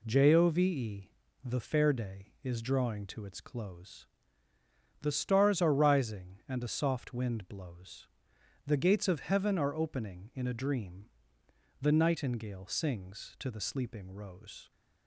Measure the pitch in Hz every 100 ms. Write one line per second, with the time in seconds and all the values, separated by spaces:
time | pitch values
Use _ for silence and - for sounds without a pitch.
0 | 110 127 143 165 175 160 185 156 113 101
1 | 98 _ _ _ 123 123 - 151 151 127
2 | 98 98 98 _ 131 117 113 135 123 104
3 | 101 - 98 - - 120 104 87 92 -
4 | - _ _ _ _ _ _ _ _ _
5 | 147 - - 196 208 196 170 143 147 143
6 | 117 104 90 98 - 127 120 - 143 127
7 | - 120 127 113 95 101 90 87 92 -
8 | - _ _ _ _ _ - 143 175 202
9 | - 160 - 196 202 190 143 147 160 165
10 | 107 90 101 131 127 113 139 135 95 90
11 | 104 _ _ _ _ _ _ _ 143 156
12 | 165 165 131 120 107 95 95 - 160 113
13 | 92 95 - - 131 107 - 139 123 107
14 | 92 98 101 90 87 - - _ _ _